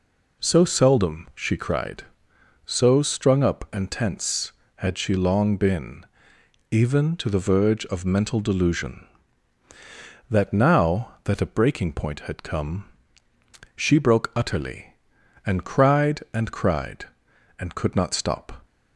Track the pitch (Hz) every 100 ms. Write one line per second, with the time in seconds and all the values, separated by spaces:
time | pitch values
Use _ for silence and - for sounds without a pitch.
0 | _ _ _ _ - 160 180 - 131 135
1 | 87 78 - - - 87 - 76 - -
2 | - _ _ _ _ _ - - 123 135
3 | 143 - 135 135 123 - - 98 95 -
4 | 110 - - - - _ _ _ 92 87
5 | - 95 90 98 104 98 98 90 58 69
6 | - _ _ _ _ _ _ 110 120 143
7 | 151 170 110 98 92 95 104 110 - 90
8 | 92 98 107 113 107 95 87 82 65 62
9 | - _ _ _ _ _ _ - - -
10 | - - _ 107 98 101 135 165 82 92
11 | 123 - - 101 90 - 123 - 87 -
12 | 78 73 - 73 - 80 73 90 - _
13 | _ _ _ _ _ - - - - 151
14 | 135 113 - 120 - 82 67 - - _
15 | _ _ _ _ - 92 - - 135 143
16 | 147 147 - 113 113 - 101 78 65 50
17 | - _ _ _ _ - 90 - 107 -
18 | 82 - - - - - _ _ _